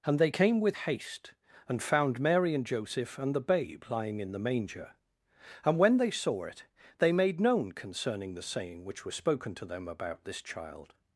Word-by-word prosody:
And 145 -1 +3
they 160 -1 +5
came 205 +8 +4
with 205 -2 +2
haste, 450 -1 -5 0.4
and 120 -3 -2
found 140 -4 +2
Mary 170 +1 +4
and 130 -3 -1
Joseph 120 +3 -4
and 135 +1 -2
the 140 - +1
babe 180 +7 0
lying 110 -3 -3
in 95 -1 -7
the 100 - -6
manger. 115 -2 -4 0.7
And 155 +2 +4
when 210 +7 +8
they 245 -4 +3
saw - - -2
it, 445 -3 -13 0.3
they 165 0 +6
made 190 0 +3
known 230 - +3
concerning 95 0 -6
the 90 - -11
saying 85 -1 -7
which 95 - -11
was - - -7
spoken - - -1
to - - -11
them 90 +1 -9
about 85 -2 -8
this - - -8
child. - - -12
135 Hz, 195 wpm, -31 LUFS, -, 0.7 s, when